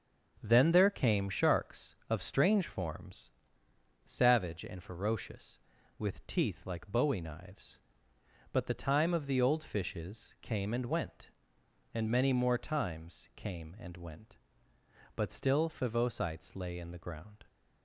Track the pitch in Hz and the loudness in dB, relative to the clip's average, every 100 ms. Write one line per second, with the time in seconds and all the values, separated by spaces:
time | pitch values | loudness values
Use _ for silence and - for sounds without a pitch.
0 | _ _ _ - 101 117 156 175 196 - | _ _ _ -14 4 6 8 6 6 4
1 | 123 104 98 - 160 98 - - - - | 2 4 0 2 4 2 0 -10 -10 -14
2 | _ 110 - - 165 214 - - 85 76 | _ -4 0 2 4 4 0 -4 -4 -4
3 | 92 - - _ _ _ _ _ _ _ | -10 -14 -16 _ _ _ _ _ _ _
4 | - - 123 123 90 82 - 92 - 85 | -12 4 6 6 2 -6 -10 -10 -10 -2
5 | 104 113 - - - - _ _ _ _ | 0 0 -4 -12 -14 -16 _ _ _ _
6 | 107 - - - 127 - - 87 - 113 | -4 -4 -4 0 0 -2 -6 -6 -2 0
7 | 147 104 82 78 87 101 - - _ _ | 2 0 -4 -8 -12 -14 -14 -16 _ _
8 | _ _ _ _ - 135 - 120 - 143 | _ _ _ _ -4 -4 -2 -4 0 2
9 | 165 170 139 127 123 156 - 104 92 87 | 2 0 0 2 4 2 -2 -2 -2 -4
10 | 82 110 - - - 107 98 123 120 160 | -6 -8 -12 -14 -4 -2 0 -2 -2 -2
11 | 101 _ - _ _ _ _ _ _ 117 | -4 _ -20 _ _ _ _ _ _ -2
12 | 110 123 135 127 123 123 - 151 98 80 | 2 2 4 4 2 0 0 -2 0 -4
13 | 82 - - - 107 85 80 98 92 90 | -8 -12 -14 -8 -6 -6 -8 -8 -10 -8
14 | 85 80 107 - _ _ _ _ _ - | -10 -10 -16 -20 _ _ _ _ _ -20
15 | - - 104 - 135 143 165 - 123 117 | -12 -4 -4 0 2 2 2 -2 0 2
16 | 120 - 87 80 - 95 90 87 85 85 | 0 0 -4 -4 -8 -6 -4 -4 -6 -6
17 | - 78 104 104 - _ _ _ | -6 -8 -10 -20 -20 _ _ _